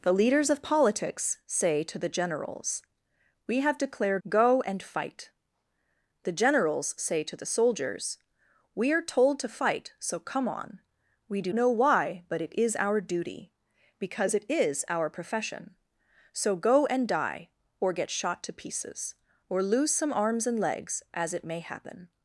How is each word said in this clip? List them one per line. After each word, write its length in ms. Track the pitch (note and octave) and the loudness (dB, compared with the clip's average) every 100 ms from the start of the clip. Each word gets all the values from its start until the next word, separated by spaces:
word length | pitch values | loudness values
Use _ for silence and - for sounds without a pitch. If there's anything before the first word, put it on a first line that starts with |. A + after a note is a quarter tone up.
The 100 | F3+ | 4
leaders 360 | F#3+ A3+ C#4+ D4 | 4 6 4 4
of 140 | C#4+ | 0
politics 720 | - D#4 B3 G#3 - - - - | 2 4 4 4 -6 -4 -4 -6
say 380 | - - F#3 D3+ | -4 0 2 2
to 160 | D#3+ - | -2 -6
the 100 | E3+ | -4
generals: 720 | F3 F3 D3+ - - - - _ _ _ _ _ _ | -2 -2 -4 -6 -6 -6 -8 _ _ _ _ _ _
'We 140 | - B3 | -2 0
have 180 | C#4+ D4 | 2 0
declared; 460 | C4+ - G3+ G3 F3+ | -4 0 0 0 2
go 340 | G#3 A#3+ B3+ | 4 6 4
and 200 | - F#3+ | 0 -6
fight.' 480 | - D#3+ C#3+ - - _ _ _ _ _ _ _ _ _ | -6 -6 -6 -10 -20 _ _ _ _ _ _ _ _ _
The 100 | - | -6
generals 600 | E3 A#3+ C#4+ D#3+ C#3+ C#3+ - | 2 4 4 2 0 -4 -6
say 260 | - E3 | -2 -2
to 140 | D3+ - | -4 -8
the 80 | |
soldiers: 720 | - - A#3 G#3 - - - - _ _ _ _ _ | -4 2 2 2 -6 -6 -10 -10 _ _ _ _ _
'We 180 | - B3+ | -2 2
are 180 | E4 E4 | 2 0
told 280 | - C4+ C#4 | 4 4 4
to 160 | B3 | -6
fight, 380 | - B3 - - _ | -2 -2 -2 -8 _
so 220 | - E3+ | -8 -8
come 300 | - C4 A#3+ | -4 -2 -2
on. 320 | - - F#3+ _ _ _ _ _ | -4 -10 -16 _ _ _ _ _
We 120 | G3 | -4
do 120 | F#3 | -2
know 160 | A3 B3 | 2 2
why, 520 | A3+ C#4 G#3+ D3+ F3+ _ | 4 4 4 2 -6 _
but 120 | E3 | -6
it 160 | E3 - | -4 0
is 200 | A#3 G#3 | 0 2
our 240 | G3+ G#3+ | 0 0
duty, 520 | F3+ F3 E3+ - - _ _ _ _ _ | 0 -4 -4 -10 -16 _ _ _ _ _
because 340 | F#3+ - G3 | -8 -2 0
it 120 | G#3+ - | 0 0
is 360 | D#4 F3+ C#3+ - | 0 0 0 -4
our 220 | E3+ D#3+ | -2 -2
profession. 640 | - E3+ A3 G#3+ - - _ _ _ _ _ _ | -4 -6 -6 -6 -10 -16 _ _ _ _ _ _
So 220 | - G#3+ | -4 -2
go 320 | F#3 A3 C4 - | 2 4 6 4
and 220 | C4 A3+ | 0 0
die, 400 | E3 A#2+ C2+ - _ _ _ | 0 -2 -6 -16 _ _ _
or 120 | F#3+ | -2
get 180 | F3 D3 | 0 -4
shot 340 | - F3+ F3 | -4 -4 -6
to 80 | - | -10
pieces, 640 | - - - - - - - _ _ _ | -12 -10 -10 -10 -10 -12 -12 _ _ _
or 120 | F#3 | -2
lose 300 | G3 A#3+ D4 | 2 2 2
some 220 | - D4+ | 0 0
arms 340 | G#3 G#3+ A#3 A#3 | 0 0 0 0
and 140 | A3+ | 0
legs, 420 | E3+ - - - _ | 0 -2 -6 -10 _
as 220 | - E3+ | -6 -4
it 100 | F3 | -4
may 140 | E3 E3 | -6 -10
happen.' 520 | E3 - - - F3 _ | -8 -12 -12 -16 -20 _